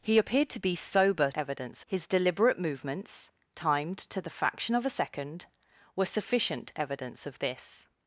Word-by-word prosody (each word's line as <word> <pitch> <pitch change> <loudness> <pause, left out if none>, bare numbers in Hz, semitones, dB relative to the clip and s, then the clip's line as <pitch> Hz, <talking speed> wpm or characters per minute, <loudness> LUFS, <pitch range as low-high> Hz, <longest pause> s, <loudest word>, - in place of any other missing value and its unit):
He 220 0 +4
appeared 265 +7 +4
to 235 - -2
be 185 -3 +1
sober, 190 -6 +4
evidence. 140 -4 -5
His 185 -4 -2
deliberate 185 +4 +4
movements, 145 - -4 0.2
timed 155 +3 0
to 190 - -4
the - - -8
fraction 235 - +1
of 240 +2 +1
a - - +2
second, 150 - -4 0.5
were 190 0 +2
sufficient 215 +5 +1
evidence 140 -4 -5
of - - -9
this. - - -4
180 Hz, 155 wpm, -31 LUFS, 145-210 Hz, 0.5 s, He